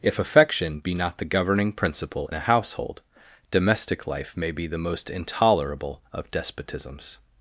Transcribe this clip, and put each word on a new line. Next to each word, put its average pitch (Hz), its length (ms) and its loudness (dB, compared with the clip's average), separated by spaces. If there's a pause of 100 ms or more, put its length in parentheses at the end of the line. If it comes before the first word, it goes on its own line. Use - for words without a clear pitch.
If - 160 2
affection 87 600 4
be 87 160 -4
not 87 220 -2
the - 80 -4
governing 98 480 2
principle 73 600 -2
a 78 60 -6
household, - 600 0 (480)
domestic 98 580 2
life - 300 -6
may 82 140 -2
be 82 160 -4
the 80 100 -4
most 85 320 -2
intolerable 71 920 2 (120)
of - 180 -8
despotisms. - 880 -6 (220)